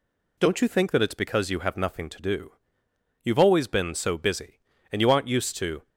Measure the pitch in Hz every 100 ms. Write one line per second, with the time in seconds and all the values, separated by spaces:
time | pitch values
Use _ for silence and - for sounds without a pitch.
0 | _ _ _ _ 175 185 240 196 190 135
1 | 107 - 98 110 92 90 90 92 92 -
2 | 80 - 87 95 - _ _ _ _ _
3 | _ _ 120 117 190 180 127 104 87 82
4 | 101 85 101 90 - _ _ _ _ 104
5 | 113 139 123 123 - - 90 76 _